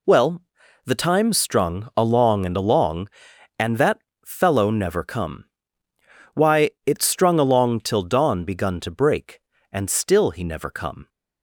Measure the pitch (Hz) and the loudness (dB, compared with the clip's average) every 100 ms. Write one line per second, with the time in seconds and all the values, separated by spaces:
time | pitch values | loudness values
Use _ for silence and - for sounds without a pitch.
0 | - 147 135 175 _ _ _ _ - 127 | 4 4 4 -2 _ _ _ _ -6 -2
1 | 165 185 226 - - 113 90 90 110 - | 0 0 0 -2 0 0 0 -4 -4 -2
2 | 113 120 117 104 90 90 98 147 98 80 | 2 4 4 2 -2 -2 2 2 0 -4
3 | 98 _ - - _ - 113 113 160 220 | -10 _ -20 -20 _ -6 -4 0 0 0
4 | _ _ - - 185 135 104 110 90 85 | _ _ -20 -2 2 4 2 0 -2 -6
5 | - 120 82 71 - _ _ _ _ _ | -6 -6 -8 -10 -20 _ _ _ _ _
6 | _ - _ - 156 156 151 _ - 147 | _ -20 _ 0 2 4 0 _ -4 -2
7 | - - 180 165 139 127 123 117 - 107 | -2 2 2 4 4 4 2 0 -2 -4
8 | 90 123 151 95 85 90 101 90 - 87 | 0 0 0 -2 -4 -4 -4 -4 -8 -2
9 | 147 92 - - _ _ _ 98 95 - | 0 0 -8 -20 _ _ _ -8 -6 -6
10 | - 202 165 85 87 78 71 - 80 - | 2 2 2 -4 -8 -8 -10 -10 -10 -12
11 | - _ _ _ | -20 _ _ _